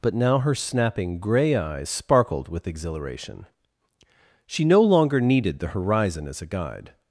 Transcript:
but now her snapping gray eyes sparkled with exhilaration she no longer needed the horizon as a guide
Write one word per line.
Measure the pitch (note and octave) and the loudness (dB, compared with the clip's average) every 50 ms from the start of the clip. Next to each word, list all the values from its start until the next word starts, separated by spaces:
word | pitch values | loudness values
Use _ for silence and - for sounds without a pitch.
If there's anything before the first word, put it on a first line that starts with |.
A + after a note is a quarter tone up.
but | - A#2 F#2+ | -2 -2 0
now | A#2 B2 B2+ C3 C3+ | 0 0 2 2 0
her | B2+ D3 C#3 | 0 -2 -2
snapping | - - - - B2 A#2 A2+ - - F#2 F2 F2 F2 | -4 -4 -4 -2 0 0 0 -2 -4 -4 -4 -6 -6
gray | F#2 G#2 A2+ B2+ D3 D#3 C#3+ | -2 0 0 2 2 2 0
eyes | A2 D#2+ D#2 D2+ C#2 C#2+ - | 0 -2 -4 -6 -8 -8 -8
sparkled | - - - - C#3 B2+ A2+ - - C#2+ C2+ - | -8 -10 0 4 4 4 4 2 -4 -6 -6 -6
with | E2 E2+ - | -8 -8 -6
exhilaration | F#2 D#2+ D#2 D#2+ E2 D#2+ D#2 C#2+ C2+ B1 A#1 - - G1+ G1+ - _ _ _ _ _ _ _ _ _ _ _ _ _ _ _ _ _ _ _ _ | -8 -8 -8 -8 -8 -8 -8 -8 -8 -10 -10 -12 -14 -14 -16 -18 _ _ _ _ _ _ _ _ _ _ _ _ _ _ _ _ _ _ _ _
she | _ - - D3+ | _ -4 0 2
no | D#3+ F3+ G#3 | 6 6 6
longer | A3+ G#3+ F#3+ E3 D#3 C#3+ C#3 C3 | 6 6 6 6 6 4 2 2
needed | A#2+ B2+ C3 C3 G#2+ F#2 C#2+ C#2+ | 4 4 4 4 2 0 -2 -2
the | E2+ D#2 - | -6 -6 -4
horizon | F#2+ F2+ G2 G#2+ A2 G#2+ F#2+ D#2+ D#2 D2 | -4 0 0 2 2 2 0 -2 -6 -10
as | C#2+ C#2 - | -10 -10 -12
a | F2 | -10
guide | D#2 G2+ F#2 E2 C2+ G#1+ G1+ G1+ - _ _ _ _ | -8 -6 -6 -6 -6 -8 -12 -16 -20 _ _ _ _